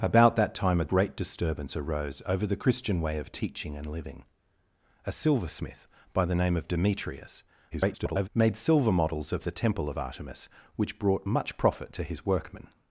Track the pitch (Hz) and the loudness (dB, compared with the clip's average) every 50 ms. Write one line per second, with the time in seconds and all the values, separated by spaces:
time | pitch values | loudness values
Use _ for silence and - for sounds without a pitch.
0 | - 90 92 113 117 117 - 113 107 87 - - 107 92 90 87 80 - 92 92 | 0 4 6 8 8 8 6 4 0 2 0 0 2 2 4 2 2 4 4 2
1 | 101 - - - 90 - - - 87 80 76 76 73 71 - 82 71 78 78 76 | 2 2 -2 -6 -6 -6 -4 -2 -2 -2 -2 -2 -4 -6 -4 -4 -2 -2 -2 -2
2 | 73 71 67 - - - 95 92 107 95 98 95 - 135 120 - - - 95 85 | -2 -4 -8 -8 -2 -2 0 0 0 -2 -2 0 2 2 2 2 0 0 0 0
3 | 82 80 78 78 73 - - - - - - - - 78 73 76 73 76 76 82 | 0 -2 -2 -4 -6 -6 -6 -6 -6 -6 -6 -8 -8 -8 -8 -8 -8 -6 -8 -8
4 | 80 69 65 - - _ _ _ _ _ _ _ _ _ _ _ _ _ _ _ | -8 -10 -12 -14 -18 _ _ _ _ _ _ _ _ _ _ _ _ _ _ _
5 | _ 101 - - - 156 147 117 92 80 - - 78 69 - - - _ _ _ | _ -6 -6 0 2 2 2 2 0 -4 -4 -6 -6 -8 -8 -16 -20 _ _ _
6 | - _ _ 98 90 85 90 87 90 90 87 82 78 - 90 82 90 104 98 - | -20 _ _ 0 2 2 2 2 4 4 2 0 0 0 0 2 2 2 0 0
7 | - - 67 67 - - - - - _ _ _ _ _ - 80 - 101 - - | -4 -8 -10 -10 -14 -14 -16 -16 -16 _ _ _ _ _ -2 0 0 0 0 -2
8 | - - - 95 98 98 _ 117 113 113 104 - - - 160 151 127 113 95 87 | -4 -2 -2 -2 -2 0 _ 4 4 4 2 2 2 4 4 4 6 4 4 4
9 | 80 80 80 78 76 - 90 85 - 87 - - - 113 101 - 76 73 69 73 | 2 2 0 -4 -4 -4 -4 -4 -4 -4 -4 0 0 0 0 0 -4 -4 -4 -4
10 | 67 65 - - 76 67 62 - - - _ - - _ _ - 107 - - _ | -6 -6 -8 -10 -12 -12 -10 -12 -14 -16 _ -20 -20 _ _ -4 -4 -4 -4 _
11 | 104 101 95 - - 98 110 143 - - - - - 110 - - - - - - | 2 2 2 2 0 -2 -2 -2 -2 -4 -4 2 2 2 2 0 -12 -8 -6 -6
12 | 82 78 85 - - 98 95 90 - - - - - - _ _ _ _ | -6 -6 -6 -6 0 0 0 0 -2 -6 -16 -16 -18 -20 _ _ _ _